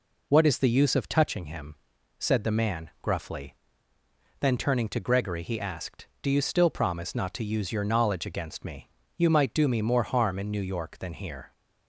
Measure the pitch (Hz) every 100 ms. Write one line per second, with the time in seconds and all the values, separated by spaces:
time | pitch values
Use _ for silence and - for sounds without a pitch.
0 | _ _ _ 147 151 - 127 120 143 143
1 | - - 151 - 78 80 73 - _ _
2 | _ _ - 123 107 107 110 82 80 _
3 | - 90 - 78 71 _ _ _ _ _
4 | _ _ _ _ 139 127 - 127 110 113
5 | 95 127 98 85 85 113 98 82 - -
6 | - _ 139 139 - - 170 - 104 85
7 | 85 120 92 - 107 107 95 110 101 113
8 | 113 92 101 85 80 - 92 71 - _
9 | _ - 170 160 139 - 147 117 107 123
10 | 113 127 107 92 104 104 95 92 80 -
11 | 90 82 87 69 - _ _ _